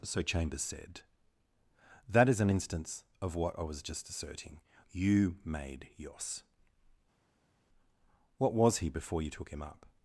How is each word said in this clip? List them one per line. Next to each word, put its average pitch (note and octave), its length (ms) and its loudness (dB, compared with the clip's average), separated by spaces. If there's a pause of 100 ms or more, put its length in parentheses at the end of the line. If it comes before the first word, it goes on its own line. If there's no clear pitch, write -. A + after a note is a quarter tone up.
So - 200 -4
Chambers D#2+ 400 -2
said, - 380 -12 (1080)
"That A#2 180 8
is A2+ 140 4
an G2+ 80 6
instance F#2 560 0 (180)
of F2+ 140 -4
what E2+ 240 -2
I F2 40 -4
was D2+ 200 -8
just - 260 -12
asserting. - 520 -14 (300)
You F#2+ 520 4
made C#2 540 -8
Yoss. - 460 -12 (1900)
What C3 160 2
was A2+ 260 6
he E2 120 -2
before D#2+ 320 -4
you D2+ 80 -4
took - 200 -14
him D2 120 -10
up - 280 -16 (140)